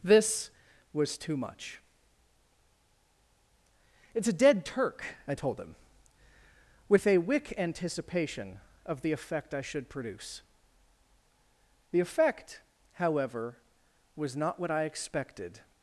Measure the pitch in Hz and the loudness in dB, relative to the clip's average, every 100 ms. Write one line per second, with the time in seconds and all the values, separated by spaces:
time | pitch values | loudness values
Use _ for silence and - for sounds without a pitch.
0 | 180 220 214 - - _ - - _ 151 | 8 6 6 -4 -6 _ -20 -20 _ -2
1 | 147 - - 147 113 - - - _ _ | -2 -2 -4 -4 -4 -10 -16 -16 _ _
2 | _ _ _ _ _ _ _ _ _ _ | _ _ _ _ _ _ _ _ _ _
3 | _ _ _ _ _ _ _ _ _ _ | _ _ _ _ _ _ _ _ _ _
4 | - 226 226 165 269 202 - 254 254 - | -6 -2 0 6 6 6 0 -2 -2 -2
5 | - - - 139 139 101 85 82 - _ | -14 -12 -6 -2 -2 -4 -10 -16 -20 _
6 | - _ - - - - - - _ 196 | -20 _ -20 -20 -20 -20 -20 -20 _ 4
7 | 208 185 170 285 - - 170 160 175 - | 6 4 4 -2 -2 -4 -4 -4 -6 -6
8 | - 180 151 - 98 92 - - - 147 | -4 -2 -2 -6 -12 -14 -20 -18 -8 -4
9 | 160 151 - 160 - 139 131 151 120 143 | -2 -4 -4 -8 -6 -8 -6 -8 -8 -10
10 | 113 92 - - _ _ _ _ _ _ | -10 -10 -14 -16 _ _ _ _ _ _
11 | _ _ _ _ _ _ _ _ _ 175 | _ _ _ _ _ _ _ _ _ 0
12 | 175 - 311 - - - _ _ _ - | 0 4 4 2 -14 -20 _ _ _ -2
13 | 175 151 131 117 117 120 _ _ _ _ | 0 2 -2 -4 -8 -10 _ _ _ _
14 | _ - 147 135 156 175 175 156 156 - | _ -6 -6 -2 -2 -2 -2 -2 -2 -6
15 | - 156 127 - 87 - - _ | -6 -6 -6 -10 -12 -14 -20 _